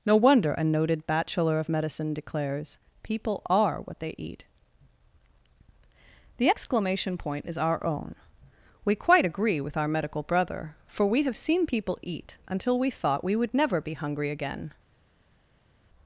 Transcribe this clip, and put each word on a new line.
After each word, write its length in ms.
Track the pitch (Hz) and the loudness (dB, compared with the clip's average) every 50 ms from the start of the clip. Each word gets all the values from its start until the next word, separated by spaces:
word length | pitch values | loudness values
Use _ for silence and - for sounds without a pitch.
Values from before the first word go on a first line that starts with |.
| _ | _
No 100 | 208 214 | 4 4
wonder 380 | 214 214 262 285 247 165 151 - | 6 8 8 6 6 4 2 0
a 100 | - 156 | 0 2
noted 420 | 156 156 156 160 160 165 156 - | 2 4 2 2 2 0 -2 0
bachelor 540 | - 156 160 - - - - 165 160 156 156 | -2 -2 0 -2 -2 0 0 2 2 2 0
of 100 | 156 | 0
medicine 460 | - 160 156 151 156 - - 156 156 151 | 0 0 0 0 -2 -4 -4 -4 -4 -4
declares 640 | 151 - - - 151 147 139 139 143 151 - - - _ _ _ - | -4 -6 -6 -4 -4 -2 -2 -4 -4 -4 -6 -8 -10 _ _ _ -20
"People 400 | - - 214 220 _ 226 208 - _ | -6 -6 -6 -4 _ -4 -4 -4 _
are 320 | - 180 202 220 170 143 - - | 2 2 4 4 2 0 -4 -8
what 160 | - - _ | -12 -10 _
they 160 | 160 160 - | -8 -8 -8
eat!" 280 | - - 156 - - - _ _ _ _ _ _ _ - - _ _ _ _ _ - _ _ _ _ _ _ _ _ - - _ _ - _ _ _ - - - - - - - | -8 -10 -10 -10 -14 -18 _ _ _ _ _ _ _ -20 -20 _ _ _ _ _ -20 _ _ _ _ _ _ _ _ -20 -20 _ _ -20 _ _ _ -20 -20 -20 -20 -20 -20 -4
The 120 | - 240 | 2 2
exclamation 720 | 294 415 - - - 262 226 202 185 190 185 - 196 180 | 2 2 2 0 0 0 0 2 2 0 -2 -2 -4 -4
point 280 | 175 - 151 143 147 - | -4 -4 -6 -6 -6 -6
is 100 | - 160 | -6 -4
our 260 | 160 151 165 165 - - | -2 0 0 0 0 0
own. 320 | 165 151 - - - - - - - - - - - _ _ - - _ _ - | -2 -2 -2 -6 -10 -12 -16 -20 -20 -20 -20 -20 -20 _ _ -20 -20 _ _ -2
We 100 | 208 214 | -2 -2
quite 300 | - - - 359 370 233 | 0 4 4 4 4 4
agree 340 | 170 - - 208 226 175 147 | 2 0 0 0 0 0 0
with 160 | 139 143 - | -4 -4 -4
our 120 | 160 151 | -2 -2
medical 360 | 151 156 156 151 151 - 151 147 | 0 0 -2 -2 -4 -6 -8 -4
brother 520 | - 170 180 180 - - - - 156 - - _ | 0 2 2 2 0 -4 -8 -10 -12 -14 -18 _
for 180 | _ - - 208 | _ -2 0 2
we 180 | 202 220 277 294 | 2 4 2 2
have 140 | 277 226 | 0 -2
seen 300 | - - - 320 370 349 | -2 0 0 2 2 2
people 320 | - - 220 - - 180 - | 2 0 -2 -2 -4 -6 -6
eat 360 | - 180 170 - - - - - - | -6 -8 -8 -8 -10 -14 -20 -20 -8
until 320 | - 185 190 - 247 254 247 | -6 -6 -2 0 0 0 2
we 100 | 262 269 | 0 -2
thought 340 | - - - 147 139 143 - | -2 0 0 0 0 0 0
we 120 | 185 208 | 0 0
would 180 | 226 240 220 - | 0 0 0 2
never 280 | 262 302 269 208 156 | 2 2 2 0 -2
be 120 | - 156 160 | -2 -4 -8
hungry 380 | - 156 147 147 143 147 143 | -6 -4 -4 -2 -2 -2 -4
again. 420 | 147 151 147 139 - - 165 151 - _ _ _ _ _ _ _ _ _ _ _ _ _ _ _ _ _ _ _ _ _ _ _ _ _ - | -4 -4 -6 -6 -6 -8 -10 -12 -12 _ _ _ _ _ _ _ _ _ _ _ _ _ _ _ _ _ _ _ _ _ _ _ _ _ -20